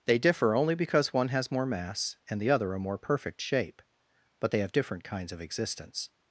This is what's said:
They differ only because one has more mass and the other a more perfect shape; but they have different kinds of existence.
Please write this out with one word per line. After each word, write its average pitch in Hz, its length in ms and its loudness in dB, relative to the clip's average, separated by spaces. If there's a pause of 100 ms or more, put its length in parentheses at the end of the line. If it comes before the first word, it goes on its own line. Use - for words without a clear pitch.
They 120 140 4
differ 120 360 4
only 156 200 2
because 160 380 2
one 127 160 2
has 131 220 -2
more 131 140 0
mass 98 520 -4 (120)
and 104 120 -2
the 110 80 2
other 113 240 2
a 95 60 -2
more 95 180 -2
perfect - 440 -4
shape; 117 400 -2 (580)
but 110 120 0
they 110 80 0
have 98 120 -2
different 104 320 -2
kinds 92 280 -8
of 85 100 -10
existence. - 720 -6 (180)